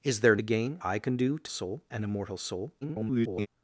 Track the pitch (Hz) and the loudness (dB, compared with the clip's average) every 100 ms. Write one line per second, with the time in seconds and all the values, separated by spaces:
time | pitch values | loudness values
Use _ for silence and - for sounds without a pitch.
0 | 143 107 120 104 107 110 120 170 90 104 | 0 6 6 6 4 0 0 -4 -4 -2
1 | 131 123 127 151 - - 92 117 _ 120 | 0 2 2 0 -6 -8 -6 -8 _ -6
2 | 104 101 98 95 - 92 117 _ 147 156 | -4 -4 -4 -8 -6 -6 -6 _ -8 -4
3 | 110 123 117 92 104 _ | 0 0 0 0 -4 _